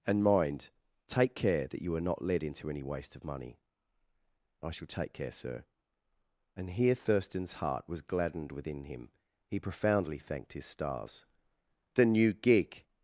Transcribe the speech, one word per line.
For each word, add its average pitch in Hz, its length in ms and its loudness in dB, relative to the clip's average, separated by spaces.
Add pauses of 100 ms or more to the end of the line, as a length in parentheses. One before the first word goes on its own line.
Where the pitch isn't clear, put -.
"And 101 180 2
mind, 85 460 4 (380)
take 127 280 2
care 80 320 0
that - 140 -10
you 85 140 -4
are 82 60 -2
not 87 220 -2
led 87 200 0
into 76 260 -6
any 73 140 -6
waste 67 320 -10
of - 100 -16
money." 65 360 -10 (1000)
"I 82 100 -6
shall 82 160 -10
take - 260 -6
care, 67 180 -6
sir." 62 340 -8 (920)
And 92 160 -8
here 123 240 2
Thurston's 95 580 0
heart 69 340 -4
was 80 140 -6
gladdened 82 500 -4
within 71 340 -8
him. 62 260 -12 (360)
He 98 120 -4
profoundly 95 580 0
thanked - 360 -8
his 69 120 -8
stars. 64 600 -6 (680)
The 123 100 8
new 110 280 6
gig! - 520 2 (180)